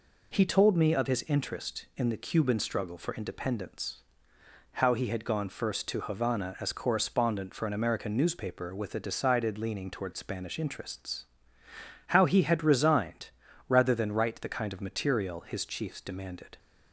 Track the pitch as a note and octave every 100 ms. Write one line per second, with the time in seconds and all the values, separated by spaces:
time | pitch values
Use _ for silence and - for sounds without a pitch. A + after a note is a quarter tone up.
0 | _ _ _ - F#3+ - G#3 F3 D#3+ C#3
1 | C3 B2+ - D3 - F2+ - - - -
2 | A#2+ A2+ - D#3+ C3 A2+ - G#2+ F#2 F2
3 | - A2+ G#2 - C3+ A#2 - - - -
4 | _ _ _ _ - - _ - B2+ A#2
5 | A#2+ A2+ A2 G#2+ G2 - A2 - - -
6 | - G2+ A#2 A2+ F#2 - G#2 - B2+ A2
7 | - - A#2 G2+ F#2+ - G#2+ G#2 A#2 A2
8 | - G#2+ E3 - F#2+ - F2+ F#2+ G2+ A2
9 | G2 - C3+ B2 A2+ G#2 A2+ G#2 F#2+ -
10 | F#2+ - - F#2+ F#2 - D#3 - - -
11 | - - - _ _ _ - - - -
12 | - F3+ E3 F#3 D3 D#3+ D#3 B2+ D#3 C#3+
13 | E2 - - _ - - - B2+ B2+ A2+
14 | G#2 G#2 A2+ - - - G#2+ F#2+ F#2+ -
15 | C#3+ B2 F#2+ E2+ - G2+ - - G2+ -
16 | - F#2+ F#2+ F2+ - - _ _ _